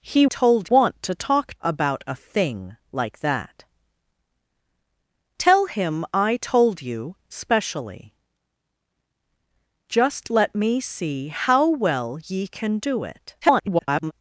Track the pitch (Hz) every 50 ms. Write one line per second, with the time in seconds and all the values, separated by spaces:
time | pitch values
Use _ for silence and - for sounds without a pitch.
0 | _ - - 285 285 262 - - 262 240 240 226 180 - 240 269 247 - - _
1 | - - 180 _ - - 269 285 277 - - _ - 165 160 139 156 143 139 -
2 | - - 135 - - _ - 214 185 143 117 98 92 90 110 _ _ _ - 127
3 | 120 107 - - - 147 139 117 80 - _ - - _ _ _ _ _ _ _
4 | _ _ _ _ _ _ _ _ _ _ _ _ _ _ _ _ _ _ _ _
5 | _ _ _ _ _ _ _ - - 359 370 392 403 370 - 214 185 165 156 160
6 | 165 - - 196 202 214 233 247 - - - 247 240 233 190 - 139 123 117 113
7 | 113 156 190 _ _ _ - - - _ 233 214 - - - 156 123 104 92 -
8 | - 104 _ _ _ _ _ _ _ _ _ _ _ _ _ _ _ _ _ _
9 | _ _ _ _ _ _ _ _ _ _ _ _ _ _ _ _ _ _ - 233
10 | 247 277 - - _ - 233 220 202 - - 208 208 226 240 262 240 - - -
11 | 180 156 143 135 135 151 156 - - - 254 269 302 330 320 269 220 175 139 127
12 | 120 117 127 160 - - 190 190 202 185 - - 220 214 214 214 - 285 269 214
13 | 127 85 - - _ - _ _ - - 277 - _ 214 175 170 - - 143 151
14 | 151 156 - _